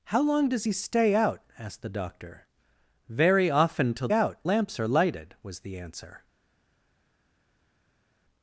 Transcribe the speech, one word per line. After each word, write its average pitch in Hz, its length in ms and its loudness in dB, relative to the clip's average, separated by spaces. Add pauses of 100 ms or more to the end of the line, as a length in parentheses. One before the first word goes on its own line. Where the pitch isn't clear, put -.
"How 233 160 0
long 294 280 2
does 233 160 -2
he 220 80 -2
stay 226 420 0
out?" 202 280 0 (160)
asked 110 240 -12
the 107 80 -8
doctor. 90 560 -10 (640)
"Very 175 400 4
often 143 420 2
till 120 180 -4
out 202 300 0
lamps 208 360 0
are 110 100 -2
lighted," 123 540 0
was 95 200 -12
the 95 180 -10
answer. 85 420 -14 (2250)